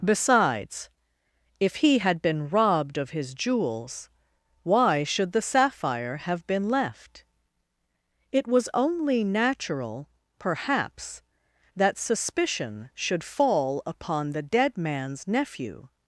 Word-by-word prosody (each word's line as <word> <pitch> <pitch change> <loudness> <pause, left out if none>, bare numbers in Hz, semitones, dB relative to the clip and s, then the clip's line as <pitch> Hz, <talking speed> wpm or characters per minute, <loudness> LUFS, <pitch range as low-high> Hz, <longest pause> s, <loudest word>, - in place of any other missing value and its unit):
Besides, 205 - +3 0.7
if 195 -1 +1
he 290 -4 +6
had 185 -6 +1
been 155 -4 0
robbed 170 -8 +3
of 140 -3 -4
his 140 -5 -6
jewels, 130 - -3 0.5
why 200 -6 +4
should 180 +5 -1
the 225 - +2
sapphire 150 - +1
have 175 +2 -5
been 195 +2 -1
left? 265 +1 -3 1.1
It 270 -2 +1
was 250 0 +3
only 275 -4 +1
natural, 165 - -2 0.3
perhaps, - - -3 0.5
that 195 0 +3
suspicion 140 - -2
should 175 -4 -2
fall 140 - +1
upon 155 -3 -5
the 155 0 -5
dead 245 - +1
man's 140 -3 -5
nephew. 265 +8 -4
185 Hz, 110 wpm, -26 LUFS, 145-245 Hz, 1.1 s, he